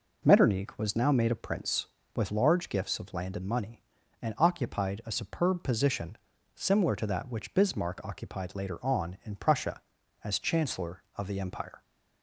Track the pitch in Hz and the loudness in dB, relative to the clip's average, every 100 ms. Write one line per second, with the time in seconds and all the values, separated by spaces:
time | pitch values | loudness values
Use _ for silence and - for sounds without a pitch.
0 | _ _ 143 214 156 95 98 - 107 117 | _ _ 6 8 8 4 -2 -4 -2 2
1 | 135 131 117 113 - - - - - _ | 2 4 2 0 -4 -4 -2 -6 -6 _
2 | _ - 104 107 127 175 - 98 - - | _ -4 -2 2 4 2 0 -2 -2 -6
3 | 98 90 92 90 92 120 107 113 _ _ | -6 -6 -4 -4 -2 -2 -4 -12 _ _
4 | _ _ 117 - 170 - 120 - 95 101 | _ _ -6 2 0 2 -4 -2 -2 -4
5 | - - 104 - 180 185 - 113 135 - | -6 -8 -8 0 0 0 -2 0 0 0
6 | 85 - _ _ _ - - 208 165 101 | -8 -10 _ _ _ -10 0 2 4 0
7 | 104 98 - 113 - - 196 107 87 90 | 0 -2 -2 -6 0 2 2 2 -4 -4
8 | 101 - 101 101 92 98 98 87 131 120 | -8 -8 -8 -6 -6 -4 -6 -4 -2 0
9 | 85 92 110 98 - 139 - - _ _ | -2 -8 -10 -2 2 2 0 -6 _ _
10 | _ _ 107 - - 165 151 - 85 92 | _ _ -6 -4 0 0 0 -2 -6 -6
11 | _ - 98 98 95 - - - _ _ | _ -8 -4 -2 -4 -6 -10 -12 _ _
12 | _ _ | _ _